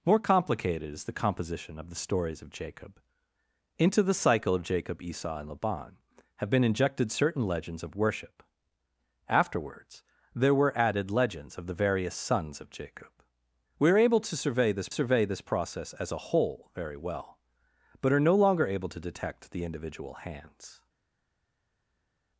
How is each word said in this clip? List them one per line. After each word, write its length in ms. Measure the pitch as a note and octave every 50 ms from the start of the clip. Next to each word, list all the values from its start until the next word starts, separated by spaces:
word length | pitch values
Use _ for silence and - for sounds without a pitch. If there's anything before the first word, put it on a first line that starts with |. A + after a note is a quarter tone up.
| _
More 160 | E3 G3+ A3
complicated 720 | A3 - F#3+ F#3 E3+ - A#2+ - - F2+ E2+ D#2+ D2+ D2+
is 120 | D2 D2+ -
the 100 | - -
composition 640 | - - G#2+ F#2 - F2 E2 E2+ D#2+ - - E2
of 140 | D#2 D#2 E2+
the 40 | E2+
stories 460 | - - - G#2 F#2 E2+ E2 D#2+ -
of 80 | - D2
Jacob: 500 | - - - - - - - - - - _ _ _ _ _ _ _ _ _ _ _ _ _ _ _
into 240 | - D#3+ F#3+ - A3+
the 140 | G3 F#3 F#3
cycle 400 | - - C#3+ A#2 G#2+ - G#2 F#2
of 80 | F2+ F2
Jacob, 360 | - F#2 F2 E2 - F2 -
Esau 380 | E2+ F2 E2 - - E2 D#2
and 100 | D2+ D2
Laban 500 | D2 D2+ F2 - A2 G2 D#2 - - - _ _ _ _ - _ _ _
have 120 | - A2 G2+
been 140 | B2 B2+ B2
injected 480 | A2+ G#2+ A2 C3 C#3 - - B2 A2
certain 320 | - - C#3 D#3+ - C#3+ A2+
legends 400 | F#2+ F2 E2+ E2+ F2 E2 D#2+ -
of 100 | D#2 E2+
worship; 480 | G2 G#2+ A2 - - - - _ - - _ _ _ _ _ _ _ _ _ _ _ _ _ _ _ _ -
afterwards 760 | A2 C#3 F3 - - F#2 D2+ C#2 - - - _ - - _ _ _ _ _ _ _
there 220 | A#2+ B2 C#3 C#3+
were 200 | C3+ C#3+ C#3 -
added 360 | A#2 A#2 A2+ G2 G2+ G2 F#2+
legends 440 | G2+ A#2+ B2+ A#2+ G2+ D#2+ D2 - -
of 120 | - F2
the 100 | F2 F2
various 380 | E2 G#2 G2+ G2 F#2+ F2+ F2 -
sons 440 | - - - B2+ G2+ E2 D2+ D2 -
of 120 | - _
Jacob; 380 | - - D2 - _ - - - _ _ _ _ _ _ _ _ _ _ _ _ _
we 140 | _ C#3+ E3
are 60 | F#3
able 220 | G#3 A3+ A#3+ A#3 A3
to 140 | A3 - E3
survey 360 | C#3 - D3 A#2 B2 B2 A2
this 180 | G2 G2 F#2 -
survey 360 | - - C#3 A#2 B2+ A#2+ G#2+
this 180 | F#2+ G2 -
process 520 | - - A2 F#2+ E2+ - - F2 D#2+ - -
as 180 | - F#2 -
a 180 | F2+ D2+ - -
whole 400 | - E3 A#2+ D#2+ C2+ - - _ _
very 220 | F#2+ E2+ D2+ C#2+
well, 420 | C#2+ D#2+ F2 E2 C#2+ - - - _ _ _ _ _ _ _ _ _ _ _ _ -
but 140 | - C3 C#3
are 60 | C#3+
no 160 | D3 D#3+ F#3
longer 320 | G#3 G3+ G3 F#3+ E3 C#3+
able 220 | G2 G2 F#2+ F2+ F2
to 100 | - -
detect 500 | D#2+ F2 - - - E2 - _ - -
the 140 | - F2+ E2+
individual 500 | E2+ D#2+ D#2 D#2+ D#2+ D2+ - E2 C2+ C#2+
hands. 680 | - - F2+ D#2 D2 D2+ D#2 _ _ - - - - _ _ _ _ _ _ _ _ _ _ _ _ _ _ _ _ _ _ _ _ _ _ _ _ _ _ _ _ _ _ _